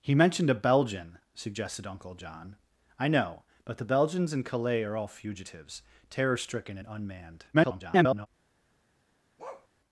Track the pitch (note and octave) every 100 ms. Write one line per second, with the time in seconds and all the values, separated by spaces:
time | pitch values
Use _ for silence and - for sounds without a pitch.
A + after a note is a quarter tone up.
0 | - C#3 F3 F3+ D#3+ A2+ B2 C3+ B2 G2
1 | E2+ F2 _ - A2 G#2 G2+ - G2 F#2+
2 | F2+ F2+ F2 D#2+ F2 G2+ _ _ _ -
3 | C#3 D3+ F2+ E2 _ _ - A#2 A2 C3
4 | D#3 F3+ E3+ D3 B2 B2 A#2+ A#2 G#2+ A2
5 | G#2 - G#2+ F#2+ F#2+ E2 D2+ - _ _
6 | _ - C3 B2 - A#2 - G2 G#2+ G#2+
7 | G2+ F#2 E2+ E2+ - D#3 D#3+ F2+ F#2 F#3
8 | C#3+ G#2 G#2 _ _ _ _ _ _ _
9 | _ _ _ _ - - _ _ _